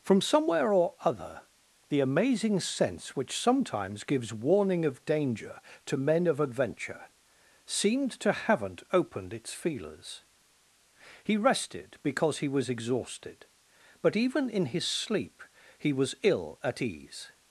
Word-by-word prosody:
From 195 -1 +6
somewhere 300 - +3
or 175 -3 +4
other, - - -3 0.5
the 145 - +2
amazing 200 - +3
sense - - -2
which - - -3
sometimes 105 - 0
gives 120 -6 -2
warning 180 - +3
of 145 -4 -2
danger 145 -8 -2 0.2
to 150 - -2
men 155 +6 +3
of 165 -3 +2
adventure, 140 -6 -3 0.6
seemed 250 +5 +1
to 205 - +3
haven't 95 - 0
opened 115 - 0
its 115 -2 -9
feelers. - - -7 1.0
He 210 +2 +2
rested 235 +2 0
because 150 0 0
he 150 - -1
was 135 -2 -1
exhausted, 120 -2 -5 0.6
but - - +3
even 255 +5 +1
in 195 -6 0
his 175 -3 -2
sleep - - -2 0.3
he 150 - 0
was 135 -1 0
ill - - +1
at - - -3
ease. 70 -2 -7
155 Hz, 135 wpm, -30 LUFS, 130-205 Hz, 1.0 s, From